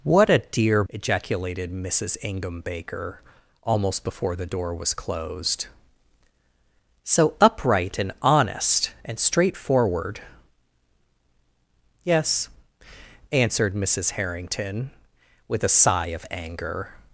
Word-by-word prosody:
"What 195 +5 +5
a - - +6
dear!" 110 -3 0
ejaculated 90 -3 -5
Missus 95 -1 0
Ingham 95 -3 -8
Baker 85 -1 -10 0.4
almost 100 -4 -1
before 90 - -6
the 90 0 -8
door 85 -2 -7
was 85 - -1
closed. 80 -1 -4 1.4
"So 155 - +4
upright 125 - +3
and 95 -2 -4
honest - - +3
and 115 - -10
straightforward." 130 - +1 1.8
"Yes," 155 - +1 0.8
answered 115 -6 +1
Missus 95 -2 +1
Harrington, 95 +6 -7 0.6
with - - -4
a - - +9
sigh 85 -1 +8
of 85 -1 -10
anger. 85 -1 -9
95 Hz, 100 wpm, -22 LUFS, 90-115 Hz, 1.8 s, a